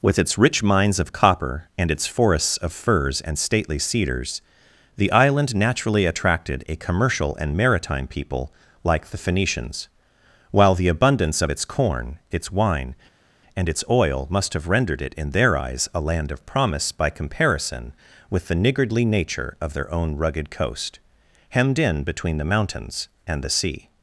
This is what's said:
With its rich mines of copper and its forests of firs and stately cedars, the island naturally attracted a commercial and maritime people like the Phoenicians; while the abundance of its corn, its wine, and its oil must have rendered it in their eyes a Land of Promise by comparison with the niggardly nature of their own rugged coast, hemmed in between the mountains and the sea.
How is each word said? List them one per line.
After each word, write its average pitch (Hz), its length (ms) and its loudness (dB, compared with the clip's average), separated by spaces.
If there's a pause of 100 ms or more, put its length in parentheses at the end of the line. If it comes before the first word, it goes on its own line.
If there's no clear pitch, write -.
With 98 140 4
its 87 200 0
rich 127 260 4
mines 101 360 4
of 85 140 -4
copper 78 640 2
and 87 140 0
its - 160 -2
forests 98 500 2
of 82 160 -4
firs 73 480 0
and 76 160 -6
stately 78 420 -2
cedars, 69 640 -2 (560)
the 101 160 2
island 139 420 4
naturally 107 520 2
attracted 80 600 0
a 78 80 -4
commercial 87 600 0
and 76 180 -2
maritime 85 540 0
people 67 420 -6 (320)
like 82 280 0
the - 80 -8
Phoenicians; 87 720 -2 (600)
while 101 220 6
the 90 140 2
abundance 92 540 4
of 73 100 0
its - 160 -4
corn, 69 540 -2 (100)
its - 220 -4
wine, 87 440 0 (600)
and 90 100 0
its 80 220 -2
oil 71 400 2
must 92 240 -2
have 80 160 -4
rendered 98 320 0
it 69 160 -8
in 76 140 -6
their 101 260 2
eyes 64 400 -4
a 87 60 0
Land 76 300 -2
of 71 140 -12
Promise 107 460 -2
by 76 180 -2
comparison 73 840 -4 (360)
with - 200 -2
the 85 60 2
niggardly 117 500 2
nature 95 540 -2
of 73 140 -6
their 71 180 -6
own 80 240 -2
rugged 78 360 -4
coast, - 480 -6 (500)
hemmed 131 300 2
in 85 240 0
between 78 340 -2
the 73 80 -2
mountains 92 640 -4 (180)
and 73 160 -4
the 71 60 -6
sea. - 400 -4 (140)